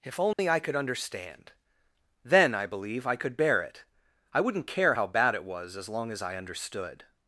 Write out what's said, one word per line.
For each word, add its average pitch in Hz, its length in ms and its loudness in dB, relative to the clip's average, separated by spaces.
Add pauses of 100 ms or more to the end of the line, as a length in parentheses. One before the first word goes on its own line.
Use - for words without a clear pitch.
"If - 160 -8
only 196 300 2
I 165 100 4
could 156 160 -4
understand. 120 760 -4 (720)
Then, 143 320 6
I 101 100 0
believe, 104 400 -6
I 123 100 0
could 123 220 -6
bear 143 240 4
it. - 220 -12 (500)
I 147 80 4
wouldn't 196 240 0
care 175 300 2
how 107 140 2
bad 117 280 4
it 87 80 -6
was 90 320 -8
as 98 140 -10
long 113 240 -4
as 101 100 -8
I 92 140 -6
understood." 90 680 -8 (240)